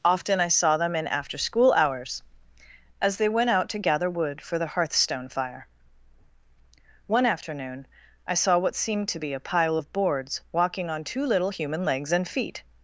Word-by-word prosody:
Often 180 +2 +3
I 175 - +3
saw 165 -2 +5
them 170 +1 -1
in 160 - -1
after 145 -1 -3
school 245 +3 +4
hours 130 - +1 0.8
as 195 0 +1
they 215 -1 +2
went 235 +2 +2
out 185 -1 +2
to 210 -2 -5
gather 175 +4 +2
wood 155 -4 -3
for 170 - -4
the 165 - -1
hearthstone 155 -6 +1
fire. 130 -1 -6 1.4
One 235 +4 +3
afternoon 135 - -3 0.4
I 180 - -2
saw 180 0 +4
what 180 +1 0
seemed 205 -2 -1
to 165 - -2
be 150 -3 -5
a 135 - -6
pile 165 +1 +1
of 160 -2 -4
boards 140 -9 -1
walking 175 +1 0
on 155 -1 -5
two 265 - -4
little 190 -6 +1
human 165 -2 -4
legs 145 +4 -1
and 175 +1 +2
feet. - - -5
170 Hz, 180 wpm, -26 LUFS, 150-190 Hz, 1.4 s, saw